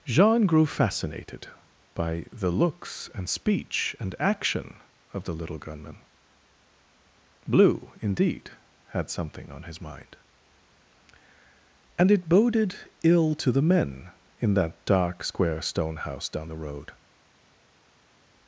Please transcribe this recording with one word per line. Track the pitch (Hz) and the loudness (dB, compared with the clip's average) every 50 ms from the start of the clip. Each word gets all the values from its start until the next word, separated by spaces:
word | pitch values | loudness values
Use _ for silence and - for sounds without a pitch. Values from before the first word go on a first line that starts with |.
| _ | _
Jean | - 110 135 196 220 226 240 214 | 0 4 4 6 6 6 4 4
grew | 180 160 156 160 | 4 4 4 4
fascinated | 151 - - 135 98 - - - 78 - - - - - - - - - - _ _ _ _ _ _ _ | 2 2 0 0 0 0 -4 -6 -6 -6 -8 -12 -12 -14 -14 -16 -18 -20 -20 _ _ _ _ _ _ _
by | - 85 82 82 85 - - | -4 -2 -2 -2 -4 -6 -10
the | - 107 101 87 | -8 -2 -2 0
looks | 87 98 156 170 - - - - - - - - - | 2 2 0 0 -2 -6 -14 -14 -12 -14 -14 -12 -10
and | 104 95 - | -8 -6 -6
speech | - - _ 208 208 139 73 _ - - - - - - | -8 -4 _ 0 0 0 -2 _ -6 -4 -4 -6 -6 -6
and | 113 95 - - | -6 -6 -4 -2
action | 147 190 214 - - - - 90 67 - - - - _ _ _ _ _ - | -2 -2 -2 -2 -4 -4 -4 -4 -8 -8 -16 -20 -20 _ _ _ _ _ -10
of | 98 90 | -8 -6
the | - 85 | -6 -6
little | 80 82 87 87 | -6 -6 -8 -8
gunman. | 76 - - 78 76 78 78 - - _ _ _ _ _ _ _ _ _ _ _ _ _ _ _ _ _ _ _ _ _ _ _ _ _ _ _ _ _ | -10 -10 -12 -12 -12 -14 -16 -16 -18 _ _ _ _ _ _ _ _ _ _ _ _ _ _ _ _ _ _ _ _ _ _ _ _ _ _ _ _ _
Blue, | - 110 160 208 156 95 - - - - - | 2 6 6 6 6 4 0 -6 -14 -12 -4
indeed, | - 104 95 - 196 - 82 - _ - - - _ _ _ _ _ _ | -2 -2 0 2 0 0 0 -4 _ -18 -20 -20 _ _ _ _ _ _
had | - 92 80 - | -4 -4 -4 -4
something | - - 85 78 - 76 - - | -4 -6 -6 -6 -8 -12 -14 -14
on | 71 71 | -14 -14
his | 82 82 78 - | -14 -14 -14 -12
mind. | 82 78 69 69 - _ - _ _ _ _ _ _ _ _ _ _ _ _ _ _ _ _ _ _ - _ - _ _ _ _ _ _ _ _ _ _ _ _ _ _ _ | -12 -12 -14 -14 -16 _ -20 _ _ _ _ _ _ _ _ _ _ _ _ _ _ _ _ _ _ -20 _ -20 _ _ _ _ _ _ _ _ _ _ _ _ _ _ _
And | - 175 190 | 2 4 4
it | 208 185 175 160 | 4 4 4 4
boded | 170 196 233 240 214 226 220 185 - - - - _ _ | 4 6 6 4 2 2 0 0 -4 -10 -18 -20 _ _
ill | - 160 175 170 160 156 156 | 4 4 6 6 4 2 0
to | - - 127 | 0 0 2
the | 117 139 | 2 4
men | 147 165 185 180 98 69 65 67 73 90 - _ _ _ _ _ | 4 4 4 4 2 0 -4 -10 -14 -18 -20 _ _ _ _ _
in | - 107 | 2 4
that | 98 98 85 82 - _ _ | 4 4 2 0 -2 _ _
dark | - 101 92 90 87 87 - | 2 4 4 4 0 -2 -6
square | - - - - 95 82 78 80 | -10 -8 0 0 0 0 0 -2
stone | - - - - 82 80 80 | -6 -4 -4 -2 -2 -2 -4
house | 76 - 76 69 69 - - | -6 -8 -8 -8 -8 -10 -8
down | - 80 78 80 | -8 -8 -8 -8
the | 80 | -10
road. | 80 78 73 71 71 71 - - _ _ _ _ _ _ _ _ _ _ _ _ _ _ _ _ _ _ _ _ _ _ _ _ _ _ _ _ _ _ | -8 -8 -8 -8 -10 -12 -16 -20 _ _ _ _ _ _ _ _ _ _ _ _ _ _ _ _ _ _ _ _ _ _ _ _ _ _ _ _ _ _